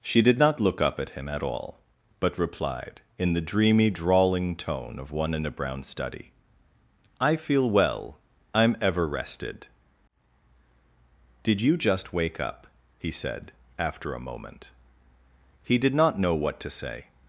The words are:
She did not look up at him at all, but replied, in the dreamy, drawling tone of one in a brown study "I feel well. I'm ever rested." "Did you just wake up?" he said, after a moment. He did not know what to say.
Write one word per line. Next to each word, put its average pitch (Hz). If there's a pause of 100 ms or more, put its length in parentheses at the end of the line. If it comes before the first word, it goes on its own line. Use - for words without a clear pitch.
She -
did 120
not 147
look 101
up 71
at 69
him 69
at 73
all, - (380)
but 90
replied, 73 (180)
in 90
the 82
dreamy, 110
drawling 90
tone 64
of 69
one 78
in 78
a 71
brown 67
study - (880)
"I 151
feel 139
well. 65 (360)
I'm 113
ever 87
rested." - (1800)
"Did 104
you 139
just 101
wake 82
up?" 57 (300)
he 82
said, - (260)
after 78
a 64
moment. 58 (920)
He 123
did 131
not 156
know 90
what 73
to -
say. 60 (200)